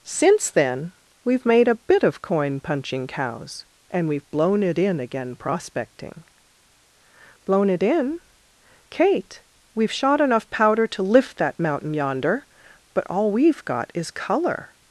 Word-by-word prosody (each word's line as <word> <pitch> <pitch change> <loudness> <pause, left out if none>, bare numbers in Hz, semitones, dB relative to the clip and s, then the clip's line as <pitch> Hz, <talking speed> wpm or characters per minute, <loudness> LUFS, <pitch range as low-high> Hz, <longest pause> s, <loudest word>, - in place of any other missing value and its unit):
"Since 390 +6 +4
then 140 +5 0 0.3
we've 255 0 0
made 235 +1 +6
a 235 - +4
bit 375 - +2
of - - +2
coin 145 -6 -2
punching 135 -3 -5
cows 130 -4 -7 0.3
and 175 -3 -1
we've 145 -2 -4
blown 180 +7 +2
it 170 -3 0
in 185 -2 +1
again 125 0 -8
prospecting. - - -8 1.2
Blown 195 +1 +3
it 185 0 0
in? 300 +7 +1 0.7
Kate, 375 +5 0 0.3
we've 220 -1 0
shot 280 +2 +2
enough 235 -7 +2
powder 220 +1 +3
to 200 - -5
lift 250 +7 +4
that 155 -4 -2
mountain 155 -2 -2
yonder 140 - -1 0.5
but - - -2
all 210 +1 0
we've 285 +8 +3
got - - -5
is 170 -2 -6
color. 335 +4 -3
195 Hz, 145 wpm, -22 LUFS, 150-245 Hz, 1.2 s, made